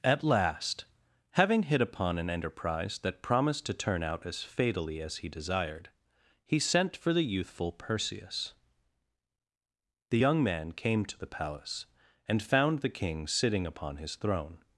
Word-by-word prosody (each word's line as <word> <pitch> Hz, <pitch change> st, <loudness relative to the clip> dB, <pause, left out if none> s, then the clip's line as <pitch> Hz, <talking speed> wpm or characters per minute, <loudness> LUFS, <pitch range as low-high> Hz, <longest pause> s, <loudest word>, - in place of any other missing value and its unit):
At -, -, +5 dB
last, -, -, +2 dB, 0.5 s
having 215 Hz, +4 st, +6 dB
hit 150 Hz, -6 st, +3 dB
upon 90 Hz, -7 st, 0 dB
an 85 Hz, +1 st, -2 dB
enterprise 85 Hz, +1 st, -3 dB
that 95 Hz, 0 st, -4 dB
promised 145 Hz, +4 st, +2 dB
to -, -, -1 dB
turn 95 Hz, -5 st, -1 dB
out 80 Hz, 0 st, -4 dB
as -, -, -5 dB
fatally 85 Hz, -10 st, -1 dB
as 80 Hz, 0 st, -6 dB
he -, -, -8 dB
desired, 80 Hz, -1 st, -3 dB, 0.5 s
he 155 Hz, -, +2 dB
sent 175 Hz, +4 st, +3 dB
for 170 Hz, -, +1 dB
the 170 Hz, -, +5 dB
youthful 95 Hz, -, -2 dB
Perseus. 110 Hz, +2 st, -3 dB, 1.6 s
The 115 Hz, -, +4 dB
young 140 Hz, +5 st, +6 dB
man 85 Hz, -8 st, 0 dB
came 110 Hz, +5 st, +1 dB
to -, -, -10 dB
the -, -, -9 dB
palace, 75 Hz, -1 st, -6 dB, 0.4 s
and 110 Hz, +1 st, +3 dB
found 135 Hz, +7 st, +4 dB
the 135 Hz, -, 0 dB
king 80 Hz, -9 st, -5 dB
sitting 100 Hz, +1 st, +2 dB
upon 75 Hz, -3 st, -8 dB
his 80 Hz, 0 st, -7 dB
throne. 85 Hz, -6 st, -3 dB
95 Hz, 155 wpm, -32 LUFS, 80-135 Hz, 1.6 s, having